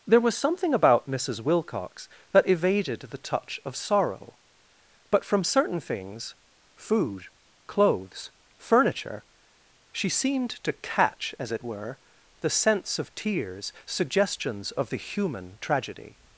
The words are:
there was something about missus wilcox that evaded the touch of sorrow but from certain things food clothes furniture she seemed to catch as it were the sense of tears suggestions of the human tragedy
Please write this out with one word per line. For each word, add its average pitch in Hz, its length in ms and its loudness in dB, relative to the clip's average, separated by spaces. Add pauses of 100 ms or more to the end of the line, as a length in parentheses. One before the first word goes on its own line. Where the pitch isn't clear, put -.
there 233 120 8
was 233 160 2
something 330 380 0
about 135 340 6
missus 127 340 -4
wilcox 123 640 -2 (260)
that 196 140 8
evaded 180 600 0
the 123 120 -12
touch - 440 -6
of 135 120 -8
sorrow - 640 0 (760)
but 202 120 4
from 196 200 2
certain 240 360 0
things 104 540 -8 (400)
food 131 520 -2 (420)
clothes 123 640 0 (260)
furniture - 680 0 (680)
she - 180 -2
seemed 262 400 0 (140)
to - 100 -2
catch - 640 -2
as 113 140 -6
it 113 120 -4
were 110 360 -8 (400)
the 160 100 -2
sense - 480 2
of - 200 -6
tears 107 560 -4 (120)
suggestions 139 880 -2
of 135 200 -4
the 123 80 -4
human 104 600 -4
tragedy 110 540 -4 (220)